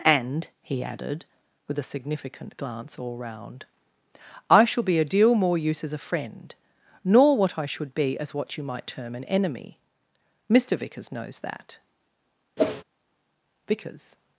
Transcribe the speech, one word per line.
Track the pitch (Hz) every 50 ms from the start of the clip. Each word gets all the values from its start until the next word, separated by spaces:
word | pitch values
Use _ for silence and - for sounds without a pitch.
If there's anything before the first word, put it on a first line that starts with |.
| -
And," | 160 151 135 120 123 139 156 170 - _ _ _
he | - 139 123 123
added, | 120 117 - 123 127 147 170 - _ _ _ _ _ _ _ _
with | - 143
a | 143 135
significant | - - 139 120 143 151 - - 127 - - 131 113 -
glance | - 143 127 113 117 120 147 -
all | - 127 123 120
round, | 120 120 117 110 110 110 110 120 131 - _ _ _ _ _ _ _ _ _ _ - - - - - _ _
"I | 160 202 233
shall | 220 - 247
be | 196 190 175
a | 160 156
deal | 143 185 196 208 233 240
more | 214 190 180 175 170
use | 151 156 156 - -
as | 143 151
a | 147
friend | - - 180 151 135 110 - 123 - - - _ _ _ _ _ _ _ _ _ _
nor | 185 202 240 277 294 285
what | 226 196 175 -
I | - 147
should | 143 - - 151 135 _
be | 156 143 135 135
as | - 147 - -
what | 143 135 - -
you | - 143
might | 139 123 117 -
term | - - - 123 117 120
an | 123 135
enemy | - 190 196 196 170 127 - - 50 - _ _ _ _ _ _ _ _ _ _ _ _ _ _ _
Mister | 214 254 240 - 185
Vickers | 123 120 113 - - - -
knows | - 120 113 110 - -
that." | - - - - - - - - _ _ _ _ _ _ _ _ _ _ _ _ _ _ _ - - - - - - _ _ _ _ _ _ _ _ _ _ _ _ _ _ _ _ -
Vickers | - - - - - 139 - - - _ _ _ _